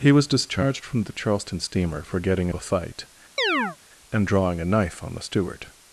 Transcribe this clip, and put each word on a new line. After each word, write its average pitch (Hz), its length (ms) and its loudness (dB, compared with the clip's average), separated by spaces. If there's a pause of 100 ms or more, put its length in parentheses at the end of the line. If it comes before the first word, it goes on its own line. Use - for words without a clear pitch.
"He 143 100 8
was 143 140 8
discharged 135 580 0
from 117 200 -2
the - 100 -8
Charleston 101 460 -2
steamer 82 420 -2
for - 180 -4
getting 90 340 2
a 90 80 -6
fight, 82 460 -4 (1040)
and 104 160 2
drawing 92 320 2
a 82 60 -4
knife 95 360 0
on 82 140 -10
the - 60 -10
steward. - 500 -6 (200)